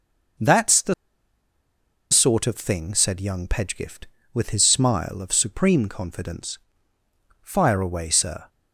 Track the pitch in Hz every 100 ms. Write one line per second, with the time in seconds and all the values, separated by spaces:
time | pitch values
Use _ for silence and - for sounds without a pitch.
0 | _ _ _ _ 117 202 - - - 185
1 | _ _ _ _ _ _ _ _ _ _
2 | _ - 135 113 - - - 92 82 104
3 | - 92 101 92 87 - 98 - - -
4 | - _ _ 120 - 101 - - 127 98
5 | 82 98 95 - 110 - 190 170 101 -
6 | 92 - 87 82 - - _ _ _ _
7 | _ _ _ _ - 196 156 95 92 87
8 | 82 - 87 78 - _ _